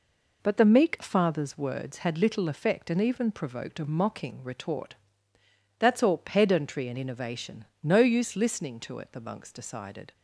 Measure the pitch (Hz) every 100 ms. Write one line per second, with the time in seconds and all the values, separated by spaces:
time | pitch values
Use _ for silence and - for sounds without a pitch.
0 | _ _ _ _ 208 208 214 233 330 -
1 | - 190 170 151 143 - 139 131 135 -
2 | 175 160 214 214 165 139 226 - - 175
3 | 233 247 233 - 139 123 - - 147 156
4 | 208 - - 123 127 127 - 143 - -
5 | _ _ _ _ _ _ _ _ 233 254
6 | 220 165 - 196 208 175 143 - 123 123
7 | 131 120 120 120 - 107 - _ 151 202
8 | 254 233 233 190 226 - 151 117 - 117
9 | - 127 113 104 - - - 117 98 101
10 | 95 _